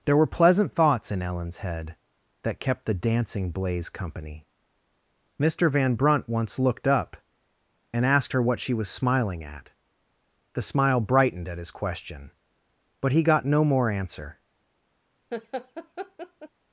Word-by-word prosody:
There 145 0 +4
were 155 +1 +5
pleasant 180 +4 +4
thoughts 150 -11 +2
in 95 -3 -3
Ellen's 90 -1 -6
head, 80 -3 -8 0.5
that - - -4
kept 130 -1 -3
the 110 - -1
dancing 105 -2 -2
blaze 90 -2 -3
company. 75 -4 -11 0.9
Mister 160 +3 +2
Van 135 -3 +2
Brunt 145 +3 +2
once 115 -1 -2
looked 130 -1 0
up, 140 -2 +1 0.8
and 120 +1 0
asked 140 +1 +3
her 130 - +1
what 125 0 0
she 130 - -1
was 110 -4 -1
smiling 120 -10 0
at; 75 -2 -16 0.8
the - - -3
smile 135 -3 +3
brightened 125 -7 +2
at 85 0 -9
his 85 - -2
question, 85 -7 -7 0.7
but 135 - 0
he 160 +3 +3
got 155 -4 +4
no 150 +2 +3
more 130 -6 +2
answer. 90 -7 -6
120 Hz, 140 wpm, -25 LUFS, 90-135 Hz, 0.9 s, were